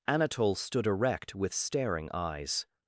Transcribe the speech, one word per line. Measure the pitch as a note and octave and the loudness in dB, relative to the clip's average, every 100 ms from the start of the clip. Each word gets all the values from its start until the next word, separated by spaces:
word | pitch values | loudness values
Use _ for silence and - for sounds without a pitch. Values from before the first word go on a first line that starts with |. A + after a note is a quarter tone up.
| - | 2
Anatole | D3+ D3+ - G#2+ | 2 2 4 2
stood | F#2+ - B2+ G#2+ | 2 -2 0 2
erect | F#2+ B2+ G2+ - | 2 2 0 -6
with | G2 F#2+ | -2 -2
staring | - - C#3+ B2 E2 D#2 | -2 -2 -2 0 -2 -2
eyes. | F2 E2+ D2+ C#2+ - - _ | -4 -4 -4 -4 -6 -6 _